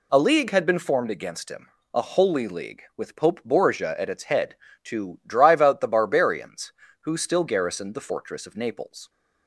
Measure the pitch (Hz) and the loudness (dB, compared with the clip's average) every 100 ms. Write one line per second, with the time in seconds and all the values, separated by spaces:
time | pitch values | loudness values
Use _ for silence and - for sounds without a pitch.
0 | _ 139 180 311 240 190 165 175 - 135 | _ 4 6 2 2 0 2 -2 0 -2
1 | 120 95 90 82 - - - _ _ 120 | -2 -6 -8 -10 -14 -16 -18 _ _ -6
2 | - - 190 147 110 85 57 52 - - | 0 2 4 2 -4 -8 -10 -14 -20 -12
3 | 104 - - - 113 151 180 107 82 80 | -12 0 0 0 0 2 2 0 -4 -4
4 | 92 92 - 135 - - - _ - 113 | -6 -8 -2 -2 -2 -10 -20 _ -8 -8
5 | 95 85 - 110 147 165 143 135 117 110 | -8 -12 -6 4 6 8 4 4 0 0
6 | 107 147 147 78 58 - - _ - _ | 2 2 2 -2 -8 -16 -18 _ -20 _
7 | - 160 - 180 160 101 87 - 98 107 | -8 -6 -2 -2 0 -2 -2 -4 -10 -10
8 | - 80 - 78 - 104 117 - - - | -8 -10 -8 -14 -12 -8 -8 -8 -14 -16
9 | - _ _ _ | -20 _ _ _